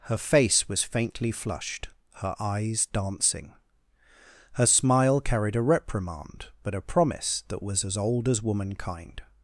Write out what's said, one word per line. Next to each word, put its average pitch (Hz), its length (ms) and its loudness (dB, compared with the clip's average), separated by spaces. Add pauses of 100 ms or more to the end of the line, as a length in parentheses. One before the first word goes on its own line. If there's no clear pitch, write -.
Her 113 140 -2
face - 500 4
was 101 160 -2
faintly 117 480 -2
flushed, - 580 -8 (260)
her 95 240 -6
eyes 107 460 -2
dancing. 95 680 -2 (1000)
Her 123 120 4
smile 131 540 4
carried 107 360 0
a 117 60 2
reprimand 95 840 -2 (160)
but 101 100 -4
a 95 80 -6
promise - 640 0
that - 140 -6
was 98 220 -4
as 98 120 -4
old 113 320 0
as 113 140 2
womankind. 98 800 -4 (220)